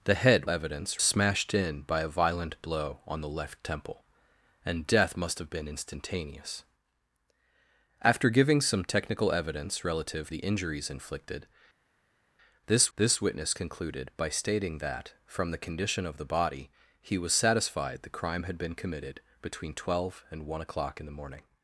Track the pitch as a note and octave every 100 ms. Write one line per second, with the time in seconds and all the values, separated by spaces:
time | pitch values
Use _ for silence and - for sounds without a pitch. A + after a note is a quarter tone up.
0 | - G2+ B2+ G2+ D#2 E2+ D#2 D2 F#2+ -
1 | - G2+ G2+ F#2+ - G#2 F2 C#2+ C#2 D#2+
2 | D#2+ E2 E2+ F2 E2+ - E2 D#2 D2 D2
3 | - D#2+ D2+ D2+ D2+ - - D2+ - -
4 | _ _ _ _ _ _ - E2+ D2+ A2
5 | F#2 - E2+ - E2 E2 D2+ D2 - D2
6 | - F#2 D2+ - - - _ _ _ _
7 | _ _ _ _ _ _ _ _ _ _
8 | A2+ A#2 B2+ A#2 C3+ D3 - G#2 F2 G2+
9 | - G#2 G2+ F2 D#2+ D2+ D#2 - F2+ D#2+
10 | D#2 D#2+ D2 E2 F#2+ G#2 F2 D2 - C#2
11 | - C#2+ - C#2+ - _ - _ _ _
12 | _ _ _ _ _ _ - A2+ - -
13 | A2+ - G2+ - D#2+ - F2 - E2 C2+
14 | C2+ - D#2 - - G#2 F#2+ D#2 D2 B1+
15 | - - _ - E2+ E2 - E2 G2+ -
16 | F2+ D2 D2 E2 E2 C#2 C2+ _ _ _
17 | - F#2+ E2+ - A2+ A2+ - - C#2 C2
18 | - - E2+ F2 F2 E2+ E2+ E2+ F#2 D2+
19 | C#2 - _ _ - - D#2+ - - F2
20 | F#2 - - E2 D2+ D#2+ D#2 - C#2+ -
21 | D2+ D2 C#2+ C2 _ _